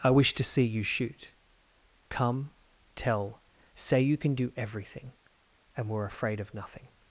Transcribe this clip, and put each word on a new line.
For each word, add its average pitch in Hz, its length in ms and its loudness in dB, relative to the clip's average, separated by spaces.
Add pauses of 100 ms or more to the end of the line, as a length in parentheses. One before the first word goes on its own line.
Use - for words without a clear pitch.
I 135 60 6
wish 135 260 6
to - 80 0
see - 220 4
you 110 180 -2
shoot. - 500 -4 (760)
Come, 127 420 -2 (440)
Tell, 107 460 -2 (340)
say - 260 4
you 143 160 2
can 143 180 0
do 123 200 -2
everything, 110 580 -10 (640)
and 110 120 -4
were 107 160 -2
afraid 107 340 -4
of 101 140 -10
nothing. - 340 -14 (220)